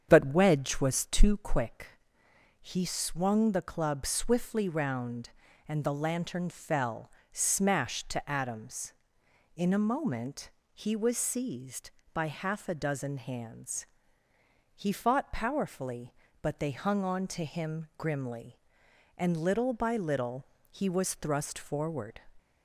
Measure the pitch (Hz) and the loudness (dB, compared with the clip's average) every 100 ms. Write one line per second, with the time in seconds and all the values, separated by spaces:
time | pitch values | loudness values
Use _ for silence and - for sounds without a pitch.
0 | - 160 135 151 196 147 131 - 135 - | 10 8 8 4 6 6 2 0 2 0
1 | - - 208 208 - - 113 - - - | 0 10 10 10 4 2 2 -8 -20 -20
2 | _ _ _ _ _ _ - 180 180 - | _ _ _ _ _ _ -6 -4 -2 -4
3 | - 156 190 214 226 185 - - 156 143 | -6 0 2 4 4 2 -4 -4 -2 -2
4 | - - - 240 - 220 196 156 143 131 | -4 -2 2 2 2 -2 -2 0 -2 -2
5 | 120 120 117 - - - - 151 143 143 | -6 -8 -12 -20 -20 -20 -4 -2 0 0
6 | 160 170 170 180 175 - - 151 120 113 | -2 -2 -4 -4 -6 -8 -2 0 0 -4
7 | 117 - _ - - - 196 185 120 - | -14 -20 _ -4 -2 2 4 2 0 -6
8 | - - - 143 127 110 120 - - _ | -6 -6 -2 -4 -4 -8 -12 -12 -14 _
9 | _ _ _ _ _ - 175 202 208 262 | _ _ _ _ _ -2 0 2 2 0
10 | 277 120 123 - - _ _ - 214 214 | -2 -4 -6 -10 -18 _ _ -8 -4 0
11 | 226 240 - 247 254 123 131 - - - | 0 0 -4 -4 -4 -8 -10 -14 -16 -20
12 | _ 170 156 143 190 208 - 156 143 139 | _ -4 -4 -4 -6 -4 -6 -4 -2 -2
13 | 139 143 127 123 113 123 127 - - _ | -4 -6 -8 -8 -10 -14 -10 -10 -10 _
14 | _ _ _ _ _ _ _ _ 202 190 | _ _ _ _ _ _ _ _ -4 0
15 | 233 269 - - 220 294 185 - 131 120 | 2 0 -2 -4 -2 -2 -4 -6 -8 -8
16 | 123 _ _ _ 151 - 147 123 202 202 | -12 _ _ _ -6 -2 -6 -2 -2 0
17 | 185 185 190 - 151 175 156 160 160 - | -2 -2 -4 -6 -6 -4 -6 -6 -10 -6
18 | 160 143 131 117 120 - _ _ _ _ | -4 -4 -4 -8 -14 -20 _ _ _ _
19 | _ - 180 165 170 202 254 226 226 233 | _ -2 0 0 0 0 0 -2 -2 -2
20 | 160 139 123 127 - _ _ - 196 175 | 0 -2 -2 -6 -14 _ _ -4 -2 0
21 | 185 - 151 147 147 - - 147 156 156 | -2 -4 -2 -2 -4 -12 -6 -4 -4 -6
22 | 107 - - - _ _ | -8 -14 -20 -20 _ _